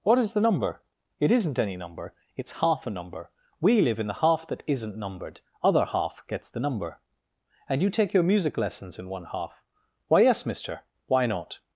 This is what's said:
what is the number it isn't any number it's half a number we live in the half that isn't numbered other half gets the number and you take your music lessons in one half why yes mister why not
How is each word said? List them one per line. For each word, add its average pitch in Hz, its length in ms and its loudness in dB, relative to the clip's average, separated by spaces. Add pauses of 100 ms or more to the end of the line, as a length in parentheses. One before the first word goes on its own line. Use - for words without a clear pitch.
what 240 160 6
is 220 140 0
the 208 80 2
number 139 400 0 (380)
it 151 120 4
isn't 180 280 2
any 98 180 -2
number 85 360 -10 (220)
it's - 180 -6
half - 320 0
a - 40 -4
number 87 400 -8 (300)
we 214 220 4
live 117 180 2
in 107 80 -2
the 101 80 -4
half 160 320 2
that - 200 -8
isn't 110 300 -2
numbered 95 440 -8 (220)
other 170 220 4
half - 420 -4
gets - 240 -6
the - 80 -6
number 117 400 -4 (720)
and 139 120 0
you 196 80 2
take 208 240 0
your 180 100 4
music 175 340 2
lessons 95 420 -4
in 95 80 -10
one 92 180 -8
half - 360 -8 (460)
why 170 140 4
yes 247 240 2
mister - 360 -6 (260)
why 131 180 2
not 98 360 -4 (140)